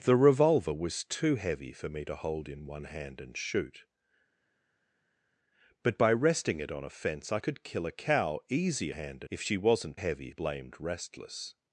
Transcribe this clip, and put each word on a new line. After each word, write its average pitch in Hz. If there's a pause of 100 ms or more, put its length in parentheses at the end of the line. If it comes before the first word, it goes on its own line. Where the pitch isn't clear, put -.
The 127
revolver 139
was 82
too 156
heavy 76
for -
me 76
to 73
hold 78
in 73
one 71
hand 69
and 62
shoot, - (2000)
but 117
by 113
resting 117
it 73
on 71
a 69
fence 78
I 107
could 139
kill 87
a 82
cow 92 (100)
easy 143
hand 69
if -
she 104
wasn't 95
heavy 71
blamed 71
restless. - (180)